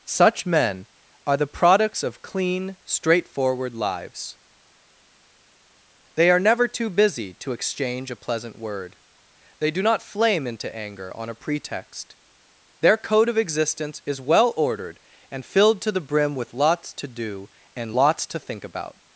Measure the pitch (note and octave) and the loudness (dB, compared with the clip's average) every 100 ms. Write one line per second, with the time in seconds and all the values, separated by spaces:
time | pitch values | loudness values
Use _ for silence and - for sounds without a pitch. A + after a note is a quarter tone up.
0 | - - F#3 - F3+ E3 A#2 F#2+ F#2+ _ | -8 4 4 4 0 2 2 -2 -12 _
1 | _ _ - C#3 C#3+ - F3 G3+ G#3+ - | _ _ -2 0 0 4 6 6 4 -2
2 | C3 - - F#3+ F#3 F#3 F#3+ F#3+ - - | -6 -8 -8 -4 -2 -2 -6 -12 -8 -4
3 | D#3+ F3 - - C3 B2+ B2+ A2+ G#2 F2+ | 2 2 2 -2 0 0 -4 -2 -4 -4
4 | F#2+ - - - _ _ _ _ _ _ | -10 -12 -14 -16 _ _ _ _ _ _
5 | _ _ _ _ _ _ _ _ _ _ | _ _ _ _ _ _ _ _ _ _
6 | _ - F3 F3+ G3 A#3 A#3+ - A3+ F3+ | _ 2 4 6 4 2 0 0 -2 2
7 | G#3 C3+ G2 F2+ - A#2+ - - B2+ B2+ | 2 2 -8 -8 -8 -6 -6 -4 -4 -4
8 | C3 A#2+ - A2+ A#2 - A2 G2+ F2+ - | -8 -10 -4 -4 -6 -10 -8 -8 -10 -16
9 | _ _ _ _ _ _ D3+ D#3+ G#3 A3+ | _ _ _ _ _ _ -2 0 0 0
10 | - G#3 A3+ F#3 C3 A#2 A2+ A2 G#2 G2+ | -4 0 2 2 -2 -6 -8 -8 -10 -10
11 | F#2 - A2+ A2+ - D3 - G2+ - - | -12 -10 -10 -8 -6 -6 -4 -10 -10 -16
12 | - - _ _ _ _ _ _ E3 G#3+ | -18 -20 _ _ _ _ _ _ 4 4
13 | - G#3+ A3+ A3 F#3+ D#3 D3+ - D3+ - | 2 2 4 2 -2 -2 -2 -2 -8 -8
14 | - C3 C3 F3 A#3+ - C#3+ G2+ F2+ E2 | -8 -6 2 4 4 2 0 -2 -8 -12
15 | _ - _ C3+ - F#3+ G#3+ G#3 G#3+ F#3 | _ -20 _ -12 0 4 4 4 -2 -4
16 | C#3 D3 D3 C#3 A#2 A#2+ D3 E3+ - - | 0 0 2 -2 -6 0 2 2 -6 -12
17 | C#3 A#2+ A2+ G2 G2 _ _ - A2+ A#2 | -10 -6 -6 -6 -12 _ _ -10 -4 2
18 | C#3+ D#3+ - D#3+ - G#2+ G2 F2+ F2 - | 2 2 -6 -10 -8 -10 -8 -10 -10 -14
19 | _ | _